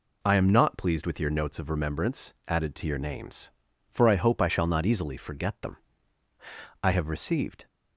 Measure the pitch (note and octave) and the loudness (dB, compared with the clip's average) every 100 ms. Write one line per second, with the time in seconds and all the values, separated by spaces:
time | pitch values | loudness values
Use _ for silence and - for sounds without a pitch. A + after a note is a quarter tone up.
0 | _ _ G#2 G2 F#2+ G#2+ D3 - F#2 D#2+ | _ _ 2 4 6 6 4 0 -2 0
1 | F2 D#2 D2+ D2+ D2+ - D2 D2+ D2+ D2 | -2 -2 -2 0 -2 -6 -4 -2 -2 -2
2 | F2+ - - _ - E2 D#2 - D#2+ C#2 | -2 -2 -8 _ -2 -2 -2 -4 -4 -4
3 | D2 B1+ G#1+ - - _ _ _ _ - | -4 -8 -8 -8 -10 _ _ _ _ 4
4 | A#2 G2 A#2 A#2 E2+ - E2+ D#2+ F2 G#2+ | 4 6 2 2 0 2 2 2 2 0
5 | D#2 C2+ - C#2+ F2+ - - - _ _ | -2 -6 -10 -6 -6 -6 -12 -12 _ _
6 | _ _ _ _ - - - _ F#2+ F#2 | _ _ _ _ -20 -18 -20 _ 2 2
7 | D2+ D#2+ - E3 - - - _ _ | 0 -2 0 0 -2 -8 -20 _ _